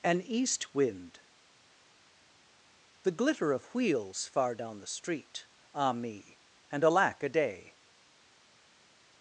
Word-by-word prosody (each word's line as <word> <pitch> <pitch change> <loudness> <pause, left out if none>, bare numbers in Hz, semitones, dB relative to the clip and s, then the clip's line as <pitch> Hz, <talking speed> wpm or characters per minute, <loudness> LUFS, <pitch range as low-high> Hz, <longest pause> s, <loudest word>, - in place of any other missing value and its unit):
AN 175 0 +4
EAST 240 +5 0
WIND 95 -11 -1 1.8
The 190 - +3
glitter 240 - +1
of 125 - -4
wheels 105 - 0
far 125 -4 0
down 115 -3 -9
the 95 - -17
street - - -6 0.3
(Ah 135 -3 +2
me, 120 -4 -10 0.3
and 145 +2 -2
alack 175 +5 +6
a 145 - -1
day.) 160 0 -1
140 Hz, 110 wpm, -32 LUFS, 120-180 Hz, 1.8 s, alack